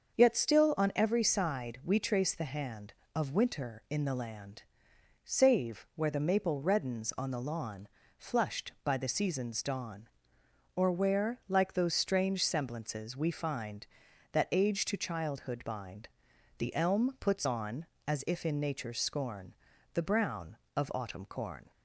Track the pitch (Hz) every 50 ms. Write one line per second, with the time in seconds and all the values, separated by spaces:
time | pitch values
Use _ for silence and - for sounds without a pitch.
0 | _ _ _ - 240 240 - - - - 294 302 311 311 294 - 196 196 - -
1 | 214 208 226 240 214 - - 208 185 160 139 127 120 120 117 - - 151 196 220
2 | - - 214 190 190 - - - 160 131 127 151 143 127 113 107 104 107 - _
3 | _ _ _ 160 151 135 139 185 240 247 - - 131 117 110 110 _ _ 151 151
4 | 147 143 131 127 123 113 110 107 101 98 110 - - _ _ _ _ _ _ _
5 | _ _ _ _ _ - - - 262 269 254 170 123 117 107 - - _ _ -
6 | 156 151 135 143 147 160 190 208 202 185 147 135 139 175 202 214 156 131 120 113
7 | 110 - - - 135 131 127 120 123 147 156 165 139 110 101 95 101 - _ _
8 | _ _ _ _ - - - 240 202 110 - - - - - _ _ 143 135 127
9 | 131 127 - - 202 190 151 139 123 117 113 - - - 135 131 123 113 98 101
10 | 113 _ _ _ _ _ _ _ _ _ _ _ _ _ _ 180 185 185 175 175
11 | 196 196 196 196 208 226 247 - _ - 190 190 190 190 - 185 180 170 - -
12 | - - 190 185 190 190 190 180 - - - 156 139 120 120 117 110 - - 110
13 | 110 113 123 131 151 170 160 - - 160 147 120 110 107 104 101 - - - -
14 | - - - _ _ _ - 156 - - - 185 196 208 202 202 - - - -
15 | - - 170 160 160 151 139 - - - 123 120 - 113 110 104 98 92 95 104
16 | 110 - _ _ _ _ _ _ _ _ _ _ 120 - - - 165 180 196 214
17 | 240 262 262 _ - 202 196 - - 139 120 113 107 104 110 147 165 _ _ _
18 | _ - 151 135 - - 175 - - 165 147 147 147 143 135 - - 117 117 -
19 | - - - 147 139 123 107 98 92 101 - _ _ _ _ _ _ _ _ 180
20 | 160 - 202 226 214 143 113 98 85 78 107 _ _ _ _ 139 143 - - 127
21 | 123 107 - - 98 - - 127 113 95 73 62 53 - _ _